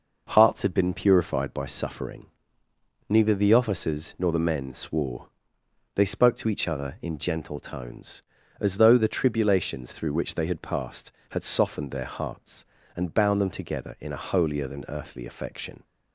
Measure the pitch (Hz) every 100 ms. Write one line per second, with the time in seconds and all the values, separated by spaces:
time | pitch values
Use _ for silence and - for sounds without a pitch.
0 | _ _ - - 110 - 101 92 90 87
1 | 101 92 85 69 67 69 69 - - -
2 | 62 53 60 _ _ _ _ _ _ _
3 | _ 107 107 98 101 117 123 95 - 76
4 | - - 90 82 85 76 67 65 - 78
5 | 69 58 - _ _ _ _ _ _ -
6 | 101 - 123 120 113 101 - 73 69 -
7 | 85 76 - 82 78 73 - 69 62 55
8 | 50 - _ _ _ _ 104 98 110 123
9 | 107 - 127 110 104 95 - 64 64 -
10 | 78 76 - - 82 85 - 80 65 -
11 | - _ _ 90 - - 104 - 71 69
12 | 64 - 71 - - - - _ _ -
13 | 87 107 104 101 95 - 90 71 - -
14 | 76 71 - 95 80 73 67 69 69 76
15 | 71 67 60 - 65 - - 50 _ _
16 | _